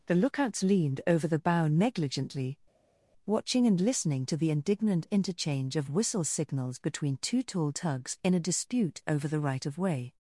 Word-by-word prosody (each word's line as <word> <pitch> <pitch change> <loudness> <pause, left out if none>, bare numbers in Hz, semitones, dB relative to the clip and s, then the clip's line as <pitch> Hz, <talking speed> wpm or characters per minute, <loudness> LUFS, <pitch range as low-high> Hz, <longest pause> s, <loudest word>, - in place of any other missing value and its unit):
The 175 - +3
lookouts 260 +2 +1
leaned 170 -8 +3
over 170 -1 +4
the 160 -1 +1
bow 170 0 +2
negligently, 145 - 0 0.7
watching 240 +4 +2
and 195 -6 +5
listening 165 - +1
to 165 - -1
the 160 +1 +1
indignant 185 +3 +1
interchange 165 -9 -1
of 145 -3 -2
whistle 210 +2 +1
signals 135 -4 -2
between 145 -4 -3
two 245 - 0
tall 160 -10 -2
tugs 140 -3 -4
in 185 -1 +4
a - - +3
dispute 180 - -1
over 155 0 0
the 155 0 -1
right 135 -3 -2
of 145 -2 -6
way. 150 -10 -2
165 Hz, 170 wpm, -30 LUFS, 140-195 Hz, 0.7 s, and